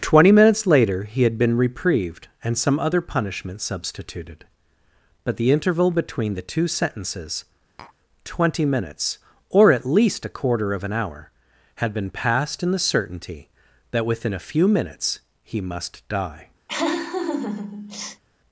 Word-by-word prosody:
Twenty 160 Hz, +5 st, +8 dB
minutes 215 Hz, +1 st, +7 dB
later 115 Hz, -, +4 dB
he 115 Hz, +5 st, -1 dB
had 115 Hz, -2 st, +2 dB
been 115 Hz, 0 st, +3 dB
reprieved 125 Hz, -, 0 dB, 0.2 s
and 115 Hz, 0 st, -2 dB
some 140 Hz, +4 st, +2 dB
other 175 Hz, +2 st, +1 dB
punishment 100 Hz, -, -5 dB
substituted; 85 Hz, -3 st, -8 dB, 0.8 s
but -, -, -3 dB
the 120 Hz, +3 st, +3 dB
interval 175 Hz, +4 st, +2 dB
between 130 Hz, -10 st, -2 dB
the 90 Hz, -, -7 dB
two 160 Hz, -, -2 dB
sentences, 95 Hz, -, -4 dB, 0.8 s
twenty 170 Hz, -2 st, 0 dB
minutes, 125 Hz, -, -2 dB, 0.3 s
or 210 Hz, +2 st, +8 dB
at 125 Hz, 0 st, -2 dB
least 200 Hz, -, +2 dB
a -, -, -15 dB
quarter 110 Hz, -6 st, -1 dB
of 100 Hz, -, -7 dB
an 100 Hz, +1 st, -5 dB
hour, 85 Hz, -10 st, -5 dB, 0.5 s
had 115 Hz, -3 st, -2 dB
been 100 Hz, -3 st, -5 dB
passed 130 Hz, +8 st, -1 dB
in 175 Hz, -, +1 dB
the 190 Hz, -, 0 dB
certainty 90 Hz, -, -2 dB, 0.4 s
that 115 Hz, -1 st, 0 dB
within 115 Hz, -2 st, -2 dB
a -, -, -6 dB
few 160 Hz, -, +1 dB
minutes 205 Hz, -5 st, 0 dB, 0.2 s
he 110 Hz, -, -6 dB
must 85 Hz, -2 st, -8 dB
die. 95 Hz, -7 st, -6 dB
115 Hz, 140 wpm, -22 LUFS, 95-160 Hz, 0.8 s, Twenty